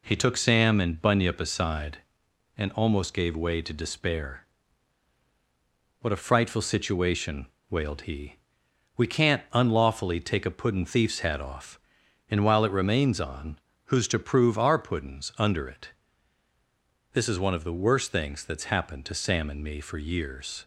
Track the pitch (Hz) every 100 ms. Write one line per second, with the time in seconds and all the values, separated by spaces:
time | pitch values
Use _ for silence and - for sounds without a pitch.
0 | - 101 127 - - 113 113 104 87 82
1 | 104 101 90 - 82 - 82 78 73 -
2 | _ _ _ _ _ - 98 - 113 101
3 | 90 - 87 80 85 82 82 78 82 -
4 | 87 82 69 67 _ _ _ _ _ _
5 | _ _ _ _ _ _ _ _ _ _
6 | 117 98 - 120 117 113 - 104 - 92
7 | 90 87 - 71 67 _ _ 82 76 73
8 | - 71 73 - _ _ _ _ _ -
9 | 117 - 156 139 - 120 123 110 113 107
10 | 92 87 - 101 92 87 120 95 85 123
11 | 110 - 82 71 67 67 - - _ _
12 | _ _ _ 104 104 107 110 98 95 120
13 | 139 98 71 67 78 78 _ _ - 131
14 | 110 113 - 131 120 104 127 156 - 73
15 | 67 69 - - 107 82 65 - - _
16 | _ _ _ _ _ _ _ _ _ _
17 | _ 131 113 92 95 90 82 87 104 131
18 | - 95 73 73 - 78 - 98 - 69
19 | - - - 87 76 73 76 73 - 78
20 | 76 87 71 65 - -